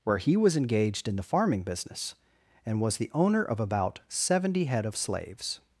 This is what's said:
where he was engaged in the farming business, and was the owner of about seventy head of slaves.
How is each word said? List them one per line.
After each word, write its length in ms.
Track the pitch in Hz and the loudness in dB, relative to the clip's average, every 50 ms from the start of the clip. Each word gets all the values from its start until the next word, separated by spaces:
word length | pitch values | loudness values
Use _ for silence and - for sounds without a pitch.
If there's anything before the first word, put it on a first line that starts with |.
| _ | _
where 140 | 110 104 | 2 0
he 180 | 92 - 143 175 | 2 4 4 4
was 220 | 214 220 196 160 | 6 4 4 4
engaged 500 | 156 131 117 117 107 107 107 101 - - | 4 0 2 2 2 2 2 0 -2 -4
in 80 | 113 101 | -2 -4
the 80 | 98 98 | -4 -2
farming 400 | - - 180 220 202 123 95 87 | 0 0 2 2 2 0 0 -2
business, 520 | 101 90 - - - - - - - - _ _ _ _ _ _ _ _ _ _ | -4 -6 -6 -8 -10 -10 -10 -10 -12 -12 _ _ _ _ _ _ _ _ _ _
and 160 | 110 107 107 | -2 0 0
was 160 | 110 110 - | 0 0 0
the 140 | - 117 - - | -2 -4 -4 0
owner 300 | 151 175 208 214 220 - | 2 2 2 2 0 0
of 160 | - 113 104 | -2 -2 -2
about 400 | 110 98 107 101 92 98 - - _ | -2 0 0 0 0 -2 -4 -8 _
seventy 580 | _ - - - - 180 185 180 190 180 185 175 | _ -6 -4 0 0 0 2 2 0 0 0 0
head 200 | 135 127 113 104 | 0 0 0 -2
of 100 | 110 98 | -2 -4
slaves. 680 | - - - 98 90 85 - 92 - - - - - _ _ _ _ | -4 -4 -4 -4 -6 -6 -10 -14 -10 -10 -10 -10 -10 _ _ _ _